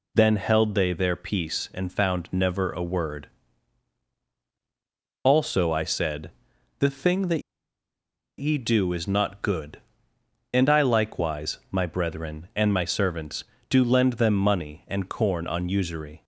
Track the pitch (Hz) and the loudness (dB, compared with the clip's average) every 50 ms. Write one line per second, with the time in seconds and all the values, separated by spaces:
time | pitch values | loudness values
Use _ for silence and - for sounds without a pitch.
0 | _ _ _ 110 110 110 107 101 - - 110 110 110 110 101 101 92 90 90 82 | _ _ _ 4 4 4 2 0 2 2 4 4 4 2 2 0 0 0 0 0
1 | 95 90 87 - - - 110 95 82 78 - - - - - - 95 92 - - | 0 -2 -2 -4 -4 -4 -2 -2 -2 -4 -6 -8 -10 -8 -8 -6 -6 -4 -2 0
2 | 101 95 92 90 85 - - 92 95 92 87 98 95 87 - 85 87 85 90 90 | 0 0 0 -2 -4 -4 -2 0 0 0 0 0 -2 -2 -2 -4 -4 -2 -2 -2
3 | 82 76 73 73 71 _ _ _ _ _ _ _ _ _ _ _ _ _ _ _ | -2 -4 -6 -10 -12 _ _ _ _ _ _ _ _ _ _ _ _ _ _ _
4 | _ _ _ _ _ _ _ _ _ _ _ _ _ _ _ _ _ _ _ _ | _ _ _ _ _ _ _ _ _ _ _ _ _ _ _ _ _ _ _ _
5 | _ _ _ _ _ 127 143 156 147 - - 95 87 82 80 80 82 - - - | _ _ _ _ _ 4 4 4 2 2 0 2 2 2 2 0 -2 -4 -2 -2
6 | 87 78 76 73 76 - - _ _ _ _ _ _ _ _ _ 139 139 139 - | -2 -2 -2 -6 -10 -12 -16 _ _ _ _ _ _ _ _ _ 0 0 0 0
7 | - 175 180 190 196 170 170 151 - _ _ _ _ _ _ _ _ _ _ _ | 0 0 0 2 0 0 -2 -2 -4 _ _ _ _ _ _ _ _ _ _ _
8 | _ _ _ _ _ _ _ - 143 151 156 139 117 113 117 107 95 87 87 85 | _ _ _ _ _ _ _ -4 -2 -2 -2 -2 0 2 2 4 4 2 0 -2
9 | 82 98 98 101 104 - - - - 104 95 82 73 76 - - _ _ _ _ | -2 0 0 0 0 -2 -4 -4 -2 -2 -2 -2 -4 -10 -16 -20 _ _ _ _
10 | _ _ _ _ _ _ _ _ _ _ - 127 131 143 147 151 143 131 117 110 | _ _ _ _ _ _ _ _ _ _ 0 2 2 4 2 2 2 4 2 2
11 | 107 107 - - 85 80 78 76 78 - - - _ _ - 95 90 85 - 90 | 0 0 -2 -4 -4 -4 -4 -6 -8 -8 -10 -12 _ _ -2 -2 -2 -2 -2 -2
12 | 87 82 80 80 82 78 76 78 85 - _ 104 107 104 101 92 87 - - - | -2 -2 -4 -6 -8 -8 -8 -10 -14 -8 _ 0 2 2 2 0 0 -2 -2 0
13 | 101 92 82 82 78 76 - - - _ _ _ _ _ - 131 127 120 127 127 | 0 0 0 -4 -8 -8 -10 -12 -14 _ _ _ _ _ 2 2 4 4 4 4
14 | 127 131 120 107 120 110 107 98 98 104 101 90 80 73 76 - _ - 98 101 | 4 2 2 2 2 2 4 2 2 2 2 0 -2 -8 -12 -16 _ -6 -4 -4
15 | 92 - - - 117 101 90 85 82 85 85 87 90 90 95 101 92 82 85 80 | -4 -6 -2 0 0 0 0 -2 -2 -4 -4 -2 -2 0 0 0 -2 -2 -4 -8
16 | 76 73 78 - _ | -8 -10 -14 -16 _